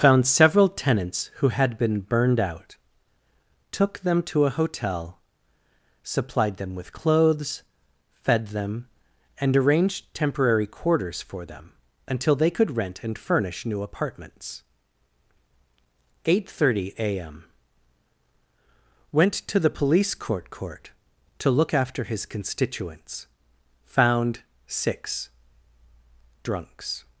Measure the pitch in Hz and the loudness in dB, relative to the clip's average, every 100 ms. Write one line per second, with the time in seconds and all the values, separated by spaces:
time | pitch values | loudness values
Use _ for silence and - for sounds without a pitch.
0 | 143 131 123 - 160 190 196 - 143 110 | 8 6 4 4 6 6 2 2 0 0
1 | 90 - - - 135 104 135 113 113 104 | 0 -6 -10 -2 0 2 0 0 0 0
2 | 92 117 123 120 95 82 - - _ _ | 0 2 2 2 0 -4 -16 -20 _ _
3 | _ _ _ _ _ _ _ - 196 - | _ _ _ _ _ _ _ -2 -2 -2
4 | 180 175 170 151 143 127 160 - 107 87 | 0 0 0 2 2 2 -4 -2 -4 -4
5 | 82 - _ _ _ _ _ _ _ _ | -8 -16 _ _ _ _ _ _ _ _
6 | - - 131 131 107 95 95 92 - - | -6 -6 -2 0 0 -2 -8 -8 -10 -4
7 | 160 160 160 151 147 - _ _ _ _ | 0 4 4 2 -6 -12 _ _ _ _
8 | _ _ - 113 107 104 101 110 123 _ | _ _ 0 0 0 -6 -4 -6 -10 _
9 | _ _ _ - 135 135 131 156 190 - | _ _ _ -4 2 4 4 4 2 -2
10 | _ - 147 139 131 110 107 - 170 160 | _ -4 -4 2 2 2 0 -4 0 0
11 | 90 - - 92 82 73 82 _ _ _ | -2 -8 -10 -12 -12 -16 -20 _ _ _
12 | - 131 156 135 160 175 202 117 95 - | -8 -2 0 2 2 2 0 0 -4 -6
13 | 113 107 - 170 95 - 120 101 101 - | -8 -8 0 0 0 -6 -6 -4 -6 -6
14 | 143 - - _ - - _ _ _ _ | -6 -6 -18 _ -16 -16 _ _ _ _
15 | _ _ _ _ _ _ _ _ _ _ | _ _ _ _ _ _ _ _ _ _
16 | _ _ - 196 - - 143 104 95 - | _ _ 0 0 -2 0 2 2 -4 -4
17 | 110 95 82 78 - _ _ _ _ _ | -4 -4 -8 -16 -20 _ _ _ _ _
18 | _ _ _ _ _ _ _ _ _ _ | _ _ _ _ _ _ _ _ _ _
19 | _ 143 190 - - 202 156 - 139 175 | _ 4 4 2 -2 0 0 0 2 2
20 | 202 - - 98 - - 92 78 - _ | 2 -6 -4 -4 -6 -12 -10 -10 -20 _
21 | _ _ _ _ 143 127 160 143 127 - | _ _ _ _ 2 2 2 0 -2 -4
22 | 107 110 - 107 - - 123 - 87 80 | -6 -6 -6 -8 -8 -4 -4 -2 -10 -10
23 | - - - _ _ _ _ _ _ - | -16 -16 -16 _ _ _ _ _ _ 2
24 | 120 120 120 117 _ _ _ - - - | 4 4 0 -4 _ _ _ -4 -4 -4
25 | - - - _ _ _ _ _ _ _ | -10 -12 -12 _ _ _ _ _ _ _
26 | _ _ _ _ - 95 - - - - | _ _ _ _ -4 -4 -6 -14 -12 -12
27 | - _ | -14 _